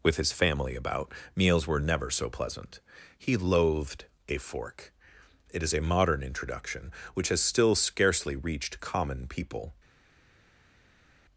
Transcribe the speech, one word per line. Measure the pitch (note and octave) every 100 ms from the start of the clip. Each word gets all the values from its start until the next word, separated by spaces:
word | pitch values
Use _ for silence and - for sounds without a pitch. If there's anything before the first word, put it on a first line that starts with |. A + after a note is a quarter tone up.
With | E2 -
his | D2+
family | - F2+ C#2+ C2
about, | B1+ B1+ C2+ D2 - -
meals | - F#2 E2+ D#2
were | D2
never | D2+ D#2+ C2
so | - A#1+
pleasant. | - A#1+ - - - _ - - _
He | - A#2+
loathed | F#2 F2+ E2 D#2 D2 - - _ -
a | C#2
fork: | - C2 A#1 - - _ - - - _ _
it | F2
is | D#2
a | E2
modern | D#2+ F2 F2+ C#2+
introduction | C2 C2+ B1+ B1+ - - - - -
which | - F2+
has | F#2
still | - - A2+
scarcely | G2+ - - G2 F2 D2+ C2+
reached | E2 D2+ - -
common | - F#2 D2 C2 B1+
people. | - - A#1 G#1 - _ _ _ _ _ _ _ _ _ _ _ _ _ _ _